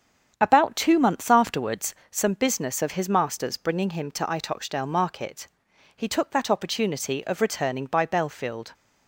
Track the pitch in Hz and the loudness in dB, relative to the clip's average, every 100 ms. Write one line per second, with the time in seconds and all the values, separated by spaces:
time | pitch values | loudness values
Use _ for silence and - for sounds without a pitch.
0 | _ _ _ _ 214 269 - - - 330 | _ _ _ _ 6 6 4 0 2 6
1 | 240 - - 233 226 143 113 113 - - | 4 2 4 4 4 -2 -4 -4 -6 -10
2 | _ - 208 190 262 - 135 - 151 185 | _ -2 -2 2 0 0 -4 -2 -2 -2
3 | 185 190 151 - 123 - - 170 190 165 | 2 2 2 -2 -6 -4 -2 -2 -2 -4
4 | 147 - 165 165 - - - 143 135 170 | -8 -6 -4 -4 -6 -8 -4 -4 -2 0
5 | 180 - - - - _ _ _ _ _ | -2 -4 -10 -10 -20 _ _ _ _ _
6 | 226 - - 277 247 202 175 - 214 143 | -2 -2 0 -2 0 -2 0 -2 -2 -2
7 | - 139 - 180 220 - 139 131 135 165 | -4 -4 -4 -2 -2 0 -2 -2 -2 0
8 | 165 180 156 - 123 113 113 - _ _ | 2 0 -2 -4 -8 -8 -14 -20 _ _